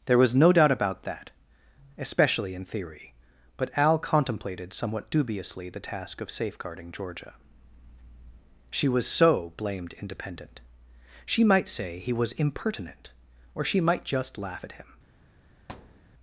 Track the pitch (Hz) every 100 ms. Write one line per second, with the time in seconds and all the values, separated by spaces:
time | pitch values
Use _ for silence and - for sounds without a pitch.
0 | - 123 123 127 165 175 151 131 98 92
1 | - 82 - _ _ _ _ - - -
2 | 135 - 143 - 98 92 95 110 90 80
3 | - - _ _ - - 135 - 151 160
4 | - 151 139 110 101 92 92 - 110 110
5 | - 156 123 101 90 - 90 98 - 98
6 | 92 - 110 - 110 - 90 85 85 87
7 | 92 87 - - - - - - - -
8 | - - - - - - - - 143 123
9 | 113 - 170 117 85 - 107 98 87 -
10 | 101 95 101 85 - - - - - -
11 | - - - - 226 190 - - 92 87
12 | 110 117 117 - 147 - 220 208 82 -
13 | - - _ - - - 147 196 165 180
14 | - 135 127 - 98 90 - - - -
15 | - _ - _ _ _ - - - -
16 | - -